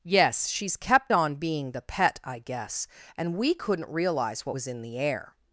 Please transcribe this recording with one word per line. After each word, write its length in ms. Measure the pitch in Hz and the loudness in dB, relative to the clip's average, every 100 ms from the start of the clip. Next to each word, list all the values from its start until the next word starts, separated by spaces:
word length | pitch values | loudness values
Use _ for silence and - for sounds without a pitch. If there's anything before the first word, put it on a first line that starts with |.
Yes, 440 | 175 190 147 - - | 4 6 6 4 -4
she's 300 | - 196 - | -4 -4 -6
kept 360 | - 262 - | 4 4 6
on 240 | 196 156 | 4 4
being 380 | 143 165 151 135 | 0 -2 -2 -4
the 80 | 123 | -8
pet, 400 | - - 180 - | -8 2 2 2
I 160 | 139 123 | -10 -10
guess, 480 | 120 123 110 - - - - - | -8 -8 -6 -8 -10 -14 -16 -6
and 200 | 170 175 | -4 0
we 180 | 262 | 0
couldn't 340 | 349 - 180 156 | 0 -2 -2 -2
realize 560 | 160 180 151 113 110 | -2 0 0 -2 -4
what 120 | - | -6
was 160 | 131 127 | -6 -6
in 140 | 120 | -8
the 160 | 117 120 | -8 -2
air." 380 | 147 120 - _ _ | -2 -2 -8 _ _